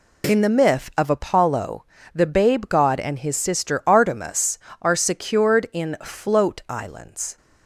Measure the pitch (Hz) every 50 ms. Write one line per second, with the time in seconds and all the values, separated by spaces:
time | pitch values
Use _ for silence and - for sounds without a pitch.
0 | _ _ _ _ - - 214 214 208 208 220 254 277 202 131 135 - - - -
1 | 156 143 147 - - - - 185 180 165 143 120 98 - 53 - _ _ _ _
2 | - - _ 160 175 156 151 190 202 233 262 254 214 _ - 156 143 135 131 139
3 | - 135 143 131 147 151 139 - - 185 180 - - - 147 139 _ - 190 220
4 | 240 196 123 113 85 78 - - - - - _ _ - - _ - 170 175 170
5 | - - 175 _ - - 226 214 214 220 220 226 226 - - 170 165 160 151 -
6 | - - - - - 208 214 214 202 175 - - - - 123 113 107 92 73 -
7 | 58 55 _ - - - - _ _ _ _ _ _